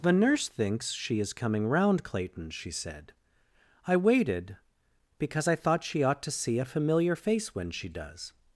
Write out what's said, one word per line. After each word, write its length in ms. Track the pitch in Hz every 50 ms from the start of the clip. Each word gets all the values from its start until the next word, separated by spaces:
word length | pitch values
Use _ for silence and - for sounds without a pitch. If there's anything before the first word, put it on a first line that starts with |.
"The 120 | 156 175 180
nurse 360 | 185 214 262 294 294 - -
thinks 440 | - - 110 98 104 123 - - -
she 260 | - - - 120 107
is 120 | 104 98
coming 360 | - - 123 113 107 107 107
round, 360 | 110 135 170 196 208 196 - -
Clayton," 460 | - - 95 90 92 _ 90 82 80
she 220 | - - - 90
said. 420 | 82 - - 85 76 73 73 - _ _ _ _ _ _ _ _ _ _ _ _ _ _ _
"I 120 | - 180
waited, 600 | 180 185 220 247 262 214 123 92 90 87 95 98 - _ _ _ _ _ _ _ _ _ _ _ _
because 280 | 151 143 - 156 147
I 80 | 175 165
thought 280 | - - 165 165 170 -
she 180 | - - 156
ought 220 | 139 131 143 - -
to 80 | 151
see 260 | - - - 123 113
a 80 | 117 131
familiar 500 | 127 - 156 151 151 160 165 170 175 170
face 380 | - - 214 220 220 214 - _
when 160 | 98 87 87
she 180 | 82 - -
does." 460 | 92 80 87 76 73 76 82 - - _ _ _ _ _